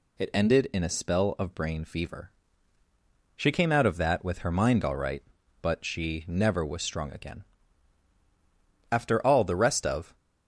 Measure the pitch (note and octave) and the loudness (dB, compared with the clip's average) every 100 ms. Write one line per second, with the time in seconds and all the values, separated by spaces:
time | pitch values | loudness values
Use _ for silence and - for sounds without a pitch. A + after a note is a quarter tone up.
0 | _ _ F#2+ G2 G#2+ C3 - F#2+ E2 - | _ _ -4 0 4 4 4 -2 -2 -4
1 | - F2+ G2+ - F2+ - D#2+ D#2 D#2 D#2+ | 0 0 0 -2 -6 -4 -4 -4 -6 -6
2 | E2+ - F2+ _ _ _ _ _ _ _ | -6 -8 -16 _ _ _ _ _ _ _
3 | _ _ _ - D3+ D3 E3+ D3 A#2 E2 | _ _ _ -2 0 2 2 4 4 2
4 | E2 F2+ F#2 F2 F2 F2 A#2 A#2 D2 C2+ | 0 0 -2 -4 -2 2 4 2 0 -2
5 | C2+ C#2 _ _ _ _ E2+ E2 - - | -4 -6 _ _ _ _ -4 -2 -6 -6
6 | E2 D#2+ E2+ F2 G#2+ F2+ D2+ E2+ - - | -4 -4 -4 0 2 0 -4 -6 -6 -6
7 | D2 - - - - _ _ _ _ _ | -8 -10 -14 -16 -18 _ _ _ _ _
8 | _ _ _ _ _ _ _ _ _ A#2 | _ _ _ _ _ _ _ _ _ -2
9 | - A2+ C3 C#3 F#2 F2+ A#2+ - - D2 | 0 2 4 4 4 2 2 2 -2 -4
10 | - _ _ _ | -8 _ _ _